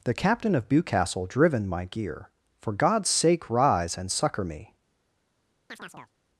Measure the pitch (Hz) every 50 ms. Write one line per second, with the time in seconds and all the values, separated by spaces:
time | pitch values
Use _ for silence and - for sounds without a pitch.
0 | _ 127 117 - - 185 233 233 - 220 185 131 107 - 135 156 170 - 113 95
1 | 90 - - 95 92 92 - 123 156 175 143 113 101 95 87 87 90 92 - 110
2 | 107 87 67 71 - - _ _ _ _ _ _ - 117 104 101 143 165 214 220
3 | - - - - - 165 175 165 - - 113 120 135 143 107 90 87 87 - -
4 | 92 95 - - - 147 - - 95 85 78 78 - _ _ _ _ _ _ _
5 | _ _ _ _ _ _ _ _ _ _ _ _ _ _ 226 - 226 170 - 147
6 | 123 _ _ _ _ _ _